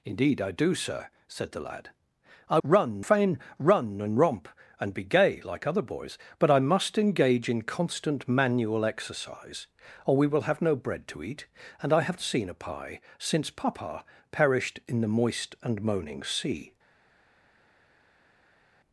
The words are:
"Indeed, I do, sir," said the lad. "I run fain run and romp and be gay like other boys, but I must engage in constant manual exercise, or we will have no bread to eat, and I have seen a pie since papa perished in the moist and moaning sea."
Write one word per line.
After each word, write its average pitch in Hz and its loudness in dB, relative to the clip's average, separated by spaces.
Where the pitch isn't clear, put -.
"Indeed, 117 0
I 98 -2
do, 151 0
sir," - -6
said - -10
the - -10
lad. - -12
"I 156 4
run 135 2
fain 196 4
run 127 2
and 107 0
romp 143 2
and 101 -4
be 107 -6
gay 160 4
like 90 -8
other 170 0
boys, 69 -10
but 156 6
I 139 8
must 165 0
engage 143 2
in 117 0
constant - -4
manual 123 2
exercise, - -8
or 139 4
we 147 4
will 143 2
have 151 -2
no 160 2
bread 98 -6
to 76 -12
eat, 135 -10
and 147 0
I 156 4
have 180 -6
seen 101 -2
a 85 -10
pie 71 -12
since - -2
papa - -6
perished 135 2
in 117 -2
the 110 0
moist 117 0
and 113 -2
moaning 80 -4
sea." - -6